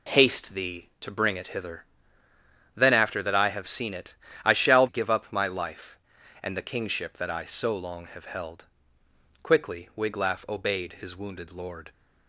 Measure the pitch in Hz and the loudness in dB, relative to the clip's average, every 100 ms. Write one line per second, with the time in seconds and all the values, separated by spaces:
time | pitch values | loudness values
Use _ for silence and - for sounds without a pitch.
0 | - 139 131 - - 95 90 87 - _ | 4 6 6 4 -8 -8 -8 -10 -16 _
1 | - 101 110 92 92 101 90 85 _ _ | -12 -2 -2 -2 -8 -8 -8 -12 _ _
2 | _ _ _ _ _ _ _ - 131 117 | _ _ _ _ _ _ _ 2 4 6
3 | 110 104 98 98 101 101 95 - 117 90 | 4 0 0 2 2 -2 -8 -6 -6 -8
4 | - _ - - 110 110 - 131 131 - | -12 _ -20 -2 2 4 8 8 8 2
5 | 107 110 - 101 98 92 85 78 - - | 2 0 0 -2 -2 -2 -6 -8 -20 -20
6 | _ _ - - 95 92 - 123 107 - | _ _ -20 -10 -6 -6 -4 -6 -4 -4
7 | 82 - 87 82 80 - 120 101 90 87 | -6 -6 -6 -4 -6 -4 -2 -2 -6 -10
8 | 85 90 - 98 82 85 - _ _ _ | -12 -16 -10 -8 -8 -12 -20 _ _ _
9 | _ _ _ _ - 156 151 87 90 - | _ _ _ _ 4 4 4 -10 -10 -4
10 | 110 101 95 92 - 104 101 98 87 - | -4 0 -2 -2 -6 -4 -2 -2 -4 -10
11 | 92 90 101 90 82 87 90 85 78 _ | -14 -10 -10 -10 -12 -10 -10 -12 -18 _
12 | _ _ | _ _